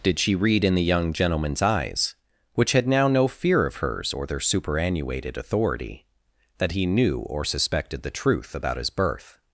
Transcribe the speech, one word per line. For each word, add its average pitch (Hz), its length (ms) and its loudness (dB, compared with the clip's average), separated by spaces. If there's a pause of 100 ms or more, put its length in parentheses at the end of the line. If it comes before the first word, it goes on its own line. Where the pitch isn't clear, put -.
Did 92 140 2
she - 180 2
read 104 280 2
in 92 120 4
the 90 80 2
young 85 300 2
gentleman's 78 480 0
eyes, 87 540 -2 (380)
which 120 180 2
had 123 160 2
now 135 200 2
no 135 200 4
fear 165 380 0
of 67 120 -6
hers 57 360 -4
or 69 140 -4
their 69 140 -4
superannuated 76 960 -2
authority, 64 720 -4 (520)
that 85 140 0
he 95 140 0
knew 90 340 2
or 73 240 -4
suspected 71 580 -4
the - 80 -4
truth - 440 -2
about 65 240 -4
his 62 120 -6
birth? - 480 -4 (160)